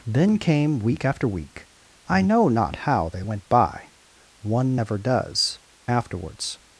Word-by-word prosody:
Then 165 - +3
came 150 -5 +1
week 120 +6 -2
after 135 +1 0
week 85 - -9 0.4
I 190 - +3
know 220 - +4
not 115 -1 0
how 80 - 0
they 90 +2 -10
went 100 -1 -8
by - - +2 0.5
one 125 +4 0
never 110 -4 -2
does, 125 +5 0 0.3
afterwards. 120 -1 -4
120 Hz, 140 wpm, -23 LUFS, 105-150 Hz, 0.5 s, know